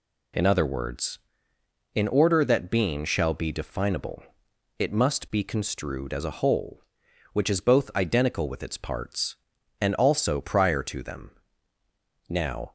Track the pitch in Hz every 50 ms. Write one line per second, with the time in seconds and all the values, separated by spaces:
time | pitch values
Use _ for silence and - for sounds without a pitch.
0 | _ _ _ _ _ _ - 85 87 95 101 87 80 67 67 64 60 58 62 -
1 | - - - _ _ _ _ _ _ _ _ _ _ _ _ _ _ _ _ 110
2 | 101 - - 139 156 170 165 160 143 117 120 82 71 87 - 117 110 87 73 73
3 | 76 - - - 87 80 78 - 82 80 71 78 76 - - 92 98 104 92 71
4 | - - 50 - - - _ _ _ _ _ _ _ _ _ _ 98 - 101 107
5 | 120 147 - - - - - 107 98 - - 110 101 - - - - 71 67 65
6 | 69 67 69 71 76 80 - - - 139 117 69 50 - - - _ _ _ _
7 | _ _ _ _ _ - _ 104 98 - 101 92 _ 123 127 139 135 - - 98
8 | 98 80 - 120 131 - - - 78 69 67 - - - - - - - 67 58
9 | 60 - - - - - - _ _ _ _ _ _ _ _ _ 104 98 98 -
10 | 120 139 151 - - - 76 69 - - - 101 95 92 80 69 65 - - 67
11 | 62 - - - - - _ _ _ _ _ _ _ _ _ _ _ _ _ _
12 | _ _ _ _ _ _ 85 87 78 69 60 57 58 -